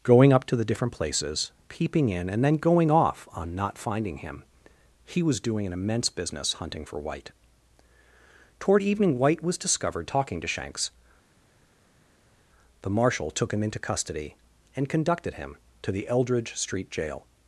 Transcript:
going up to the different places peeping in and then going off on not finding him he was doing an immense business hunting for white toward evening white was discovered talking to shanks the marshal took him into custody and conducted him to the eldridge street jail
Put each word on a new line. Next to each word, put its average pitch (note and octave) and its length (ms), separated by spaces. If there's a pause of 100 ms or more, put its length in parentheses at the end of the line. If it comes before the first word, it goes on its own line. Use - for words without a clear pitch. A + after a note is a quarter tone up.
going C3 300
up C3 120
to - 100
the A#2 100
different A2+ 280
places D2+ 580 (160)
peeping D#3 420
in F2+ 200
and G#2+ 140
then D3+ 140
going E3+ 320
off D3+ 440
on E2+ 220
not G2 220
finding G#2 400
him D2 260 (640)
he - 160
was D3+ 180
doing G#2+ 280
an F2 60
immense G#2 360
business D#2+ 440
hunting D#2 320
for - 140
white D2 320 (1300)
toward G3 220
evening G3+ 360
white C#3+ 260
was E3+ 140
discovered E2+ 500
talking C3+ 340
to E2 60
shanks - 440 (1900)
the F#2+ 80
marshal G#2+ 420
took - 200
him G#2+ 120
into G#2+ 160
custody D#2 560 (400)
and C#3 140
conducted D#3+ 460
him C#2+ 200 (260)
to G#2 100
the G2 160
eldridge B2 480
street - 360
jail D2+ 340 (220)